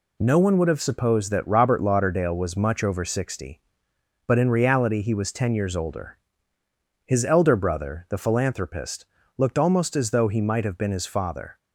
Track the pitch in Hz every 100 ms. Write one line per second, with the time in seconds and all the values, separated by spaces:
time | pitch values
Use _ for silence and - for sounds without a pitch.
0 | _ _ 113 156 196 190 175 151 - 120
1 | 120 113 98 101 - 107 123 123 101 101
2 | 98 92 87 87 90 90 107 113 104 90
3 | 87 98 90 - 67 - _ _ _ _
4 | _ _ - 120 127 117 123 131 120 107
5 | 101 104 98 - 123 113 95 90 80 57
6 | 50 - _ _ _ _ _ _ _ _
7 | - 127 120 165 160 113 92 78 71 78
8 | - 104 117 113 131 123 90 80 64 -
9 | _ _ _ - 131 - 165 185 165 147
10 | 117 120 113 110 104 113 107 87 104 95
11 | - 101 90 73 - - _